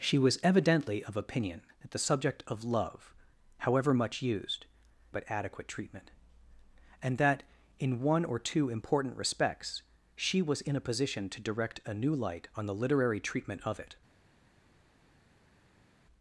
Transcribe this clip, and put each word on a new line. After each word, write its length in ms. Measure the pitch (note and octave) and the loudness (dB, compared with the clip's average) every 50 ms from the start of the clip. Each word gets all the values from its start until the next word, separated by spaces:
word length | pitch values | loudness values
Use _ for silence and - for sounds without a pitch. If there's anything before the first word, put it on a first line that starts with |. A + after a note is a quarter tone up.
| - | 2
She 140 | - - | 2 4
was 220 | C#3+ C3 C3 A2+ - | 6 6 6 4 6
evidently 640 | - F3+ F#3 G3 D3 - E3 D#3 C#3+ - G#2 G#2+ - | 4 6 6 6 6 6 4 4 2 0 -4 -4 -4
of 120 | - G2+ | -4 -6
opinion 460 | G#2+ G2 - - B2+ A2 F2+ E2+ - - - - _ - | -6 -6 -2 -2 -2 -2 -2 -4 -8 -16 -20 -20 _ -18
that 80 | - | -8
the 80 | - - | -6 -4
subject 440 | - - D3+ C#3 C#3+ C#3 - - - | 2 2 2 2 2 0 0 -2 -6
of 160 | - B2 G#2 A2+ | -6 -6 -4 -2
love, 500 | A#2+ A#2 A2+ F2+ D#2+ - - - - - - - - - _ - - - - | 0 2 2 2 0 -4 -14 -20 -20 -20 -20 -20 -20 -20 _ -20 -20 -14 -2
however 340 | - B2 B2 C3+ B2+ D3 C3+ | 0 4 4 4 6 6 4
much 300 | A#2+ A#2 G#2+ - - C3 | 4 4 0 -2 -2 -2
used, 420 | B2 A2 F#2 - - - - - - _ - - - - - - - | 0 0 -2 -2 -4 -6 -8 -8 -20 _ -20 -20 -20 -20 -20 -20 -8
but 140 | - G2+ - | -8 -8 -6
adequate 400 | - A2 G#2 G2 F#2+ - - - | -4 -4 -4 -4 -4 -8 -10 -12
treatment, 440 | - - - G#2 - - F#2+ - - - - - - - - - - - - - - - - - - - - | -10 -8 -10 -10 -10 -12 -18 -18 -18 -20 -20 -20 -20 -20 -20 -20 -20 -20 -20 -20 -20 -20 -20 -20 -20 -16 -6
and 160 | - C3 C3 | -2 -2 2
that 240 | A#2 D3 C#3+ C#3 C3+ - - - _ _ _ _ _ | 4 4 4 4 2 -4 -20 -20 _ _ _ _ _
in 240 | D3+ C3 B2+ A#2 C3 | -2 -2 0 2 2
one 200 | D3 D#3 E3 E3+ | 2 2 2 2
or 140 | - A#2 | 0 -4
two 320 | A#2 - - - D#3+ C#3+ B2+ | -4 -4 -2 0 0 0 0
important 480 | A2+ A2 - - D#3 C#3+ C3+ B2+ A2+ | -2 -6 -2 0 0 0 2 -2 -6
respects 640 | G#2+ G2+ - - - D3+ A2+ - - - - - - - _ - _ _ _ _ | -4 -4 -4 0 0 0 0 0 -6 -12 -10 -10 -12 -12 _ -20 _ _ _ _
she 280 | - - - - F#3 | -6 -4 0 2 2
was 180 | F3+ D3+ C#3+ - | 2 2 0 -2
in 160 | - D3+ C#3 | -2 -2 -4
a 120 | C3 - - | -2 -2 -4
position 420 | A#2 A2+ C#3 C3+ - A2 G2 F#2+ | -2 0 -2 -2 -2 -6 -6 -6
to 100 | - - | -8 -6
direct 400 | G#2 A2+ G#2 A2 A2+ A2 - - _ | -6 -4 -2 -2 -2 -4 -4 -10 _
a 80 | - G#2 | -8 -4
new 200 | G#2 A#2 D3 D#3+ | -2 0 0 0
light 340 | C3+ A2+ F#2 E2+ E2+ - - - | 0 -2 -4 -4 -6 -12 -12 -8
on 120 | A2 G#2 | -6 -4
the 80 | G2+ F#2+ | -4 -2
literary 440 | G2+ A#2+ B2 D3 C#3 B2+ A#2+ A2 G2+ | -2 0 2 2 4 4 2 0 -2
treatment 480 | - - - C3 - - G2+ F2+ - | -4 -4 -4 -4 -4 -4 -10 -6 -4
of 140 | A2+ G2+ - | -6 -6 -6
it. 160 | D#2+ - - _ _ _ _ _ _ _ _ _ _ _ _ _ _ _ _ _ _ _ _ _ _ _ _ _ _ _ _ _ _ _ _ _ _ _ _ _ _ _ _ _ _ - _ _ | -10 -16 -18 _ _ _ _ _ _ _ _ _ _ _ _ _ _ _ _ _ _ _ _ _ _ _ _ _ _ _ _ _ _ _ _ _ _ _ _ _ _ _ _ _ _ -20 _ _